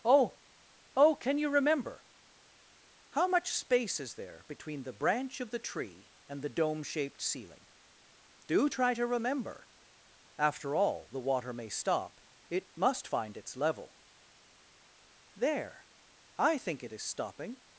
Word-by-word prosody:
"Oh! 260 +2 +6 0.6
Oh! 300 +3 +9
Can 275 +2 0
you 295 0 +1
remember? 290 -1 +2 1.1
How 360 - +3
much 360 -1 +2
space 245 -8 +2
is 130 -5 -7
there - - -13
between 150 -2 -8
the 130 -1 -8
branch 255 +7 0
of 245 -3 -5
the 235 - -4
tree 95 - -7 0.2
and 140 -1 -8
the 145 - -3
dome 155 -1 0
shaped 145 -2 -4
ceiling? - - -3 0.8
Do 290 - +4
try 250 -3 +3
to 240 0 0
remember!... 245 +2 -2 0.7
After 150 -1 +1
all, 200 +1 +1
the 135 - -5
water 125 -1 -1
may 115 -2 -9
stop, - - -1 0.3
it - - -3
must - - +2
find 105 -2 -3
its - - -9
level!... 155 +4 -2 1.4
There, - - -2 0.5
I 310 -1 +4
think 165 - -5
it 120 -2 -10
is 110 - -8
stopping! 250 +1 -6
205 Hz, 140 wpm, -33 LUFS, -, 1.4 s, Oh